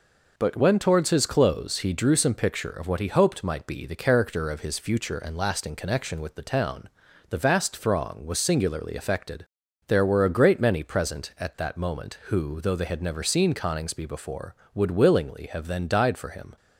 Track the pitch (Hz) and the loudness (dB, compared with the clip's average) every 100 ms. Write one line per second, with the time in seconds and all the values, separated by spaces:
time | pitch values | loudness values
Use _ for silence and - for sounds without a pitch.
0 | _ _ _ _ 104 - 151 208 - 180 | _ _ _ _ -2 4 4 6 4 4
1 | 160 160 - - 117 76 - - 95 85 | 4 2 4 6 4 4 -6 -4 -2 0
2 | 123 156 139 107 101 - - - 87 87 | 2 4 2 0 -2 -2 -8 -8 -4 -2
3 | 101 160 196 - 92 76 - 73 69 - | 0 4 2 2 -6 -6 -6 -10 -8 -4
4 | - 123 110 87 78 76 78 - - 113 | 2 4 2 -4 -4 -6 -6 -6 -2 -2
5 | - - 82 80 98 98 78 - 90 127 | -2 -8 -6 -4 -2 -2 -6 -8 -4 -4
6 | - 80 78 - - 135 90 - - _ | -4 -8 -8 -10 -4 -2 -2 -6 -16 _
7 | _ - _ - 131 185 - - 113 92 | _ -20 _ -2 2 2 -2 -2 0 0
8 | 60 50 78 87 - 165 92 78 - - | -2 -10 -6 -2 2 2 2 -2 -8 -6
9 | - 95 - - - _ _ _ - 101 | -2 -4 -4 -14 -16 _ _ _ 2 4
10 | 98 101 95 87 160 - 120 87 76 95 | 6 4 4 6 4 6 2 2 -2 -2
11 | 82 76 - - 87 - 80 - 87 73 | -2 -6 -12 -8 -10 -6 -8 -4 -4 -4
12 | - - - 101 76 78 98 90 85 80 | -10 -14 -2 -2 -2 -4 -2 -2 -2 -2
13 | 87 78 - - 185 135 87 80 80 - | -4 -4 -2 2 2 0 -2 -4 -6 -8
14 | 78 73 - 67 - - _ 101 101 90 | -8 -8 -8 -10 -10 -16 _ -2 0 4
15 | 156 135 71 - - 85 80 90 87 101 | 6 4 0 -10 -10 -8 -4 -4 0 2
16 | 127 - - - - - _ | 2 0 -10 -12 -16 -20 _